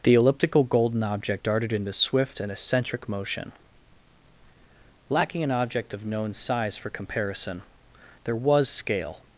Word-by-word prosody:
The 120 - +7
elliptical 140 +5 +5
golden 115 -2 +1
object 105 -1 -4
darted 110 +1 -1
into 100 -2 -3
swift 135 +6 +2
and 100 0 -6
eccentric 120 +2 0
motion. 100 -1 -5 1.6
Lacking 170 - 0
an 140 - -1
object 125 -2 -2
of 100 +1 -10
known 110 -1 -4
size 115 -1 0
for - - -9
comparison, 100 -2 -4 0.6
there 115 0 -3
was 145 +2 +4
scale. - - +2
115 Hz, 135 wpm, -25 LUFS, 105-125 Hz, 1.6 s, The